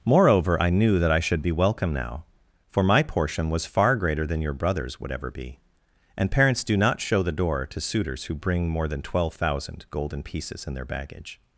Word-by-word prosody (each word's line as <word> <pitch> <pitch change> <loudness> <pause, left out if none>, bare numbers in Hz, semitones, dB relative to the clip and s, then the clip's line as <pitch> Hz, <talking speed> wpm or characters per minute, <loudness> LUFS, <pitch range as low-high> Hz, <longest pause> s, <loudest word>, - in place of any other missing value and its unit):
Moreover - - +6
I 85 - +3
knew 100 +1 +4
that 85 -1 +3
I 80 - +4
should 85 -1 0
be 85 - 0
welcome 90 0 +1
now, 65 +4 -6 0.5
for 100 - +2
my 100 +3 +6
portion 80 -1 -2
was 80 0 -1
far 100 - +3
greater 80 -6 -1
than 80 0 -3
your 75 -2 -3
brother's 70 - -3
would - - -9
ever - - -6
be, 65 -1 -12 0.6
and 95 0 0
parents 135 -3 +4
do 105 - 0
not 105 +3 +3
show 100 -3 +1
the 90 -2 -2
door 75 -6 -2
to - - -9
suitors 65 -1 -2
who 80 - -6
bring 85 +2 -2
more 80 -1 -2
than 75 -2 -6
twelve 85 -3 -2
thousand 75 -4 -4
golden 75 0 -6
pieces - - -8
in 70 - -7
their 65 0 -8
baggage. 70 +3 -10
80 Hz, 215 wpm, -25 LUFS, 75-95 Hz, 0.6 s, Moreover